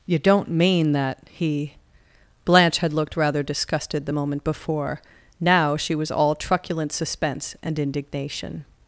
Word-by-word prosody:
"You 170 -3 +1
don't 195 +2 +4
mean 170 -2 +3
that 135 -2 -1
he" 150 -4 -3 0.7
Blanche 175 -2 +7
had 165 -3 -1
looked 155 0 -2
rather 150 -2 +1
disgusted 145 +1 -3
the 140 - -4
moment 145 0 -3
before; 155 -2 -3 0.4
now 170 -4 +4
she 160 +1 -2
was 155 0 -3
all 150 0 +3
truculent 165 -4 -2
suspense 155 -3 -3
and 160 -1 -4
indignation. 145 +1 -5
155 Hz, 140 wpm, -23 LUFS, 145-165 Hz, 0.7 s, Blanche